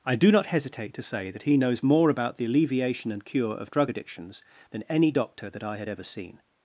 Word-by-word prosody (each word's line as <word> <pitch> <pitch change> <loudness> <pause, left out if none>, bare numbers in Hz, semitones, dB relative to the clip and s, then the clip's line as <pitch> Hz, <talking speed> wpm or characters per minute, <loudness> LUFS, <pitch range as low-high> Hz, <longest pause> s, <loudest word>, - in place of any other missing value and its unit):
I 130 -1 +2
do 190 +9 +7
not 210 -2 +5
hesitate 135 -9 -4
to - - -9
say 100 -6 -6
that 105 +2 -13
he 145 0 +4
knows 125 -3 +1
more 155 +4 +6
about 120 -4 -1
the 120 - -3
alleviation 125 -3 0
and 100 -1 -9
cure 115 -3 -2
of 100 +1 -11
drug 145 -4 +1
addictions 95 -5 -11 0.3
than 110 -1 -9
any 160 0 +3
doctor 140 -8 -3
that 105 - -12
I 105 0 -6
had 105 0 -8
ever 95 -3 -8
seen. - - -12
125 Hz, 235 wpm, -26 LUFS, 105-145 Hz, 0.3 s, do